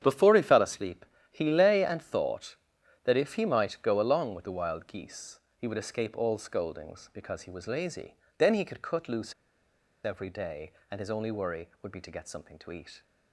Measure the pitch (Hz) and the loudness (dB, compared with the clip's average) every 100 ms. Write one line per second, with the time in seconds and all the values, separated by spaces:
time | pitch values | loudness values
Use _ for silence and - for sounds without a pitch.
0 | 139 - 196 214 - 123 98 - 95 87 | 2 8 8 8 8 6 6 -2 -8 -10
1 | - _ _ - 156 160 196 202 180 165 | -18 _ _ -4 0 6 6 6 2 -2
2 | - 101 69 57 - - _ _ _ _ | -4 -2 -2 -4 -12 -20 _ _ _ _
3 | - 123 143 - 220 120 101 - 110 104 | 0 2 0 -2 2 2 2 0 0 2
4 | 113 156 135 90 101 92 85 82 - 104 | 2 2 0 -6 -8 -4 -4 -4 -8 -14
5 | - - - - _ _ 120 107 - - | -14 -16 -18 -20 _ _ -6 -4 -6 -4
6 | 110 - 117 107 - 104 85 78 78 87 | -4 -2 -2 -2 -4 -4 -4 -6 -14 -16
7 | - 104 - 90 - 92 98 135 180 - | -18 -16 -10 -10 -10 -12 -6 -6 -6 -10
8 | - _ _ _ 175 220 185 131 - 165 | -16 _ _ _ 4 4 -2 -8 -4 -6
9 | - 117 110 - _ _ _ _ _ _ | -2 -4 -6 -14 _ _ _ _ _ _
10 | 110 92 95 92 90 76 78 _ _ 101 | -8 -6 -8 -6 -6 -8 -12 _ _ -8
11 | 101 110 110 104 92 82 87 _ 101 98 | -4 -4 -4 -2 -4 -4 -10 _ -12 -12
12 | 87 85 - - - 80 - 85 82 - | -12 -12 -10 -14 -14 -18 -12 -14 -14 -20
13 | _ _ _ | _ _ _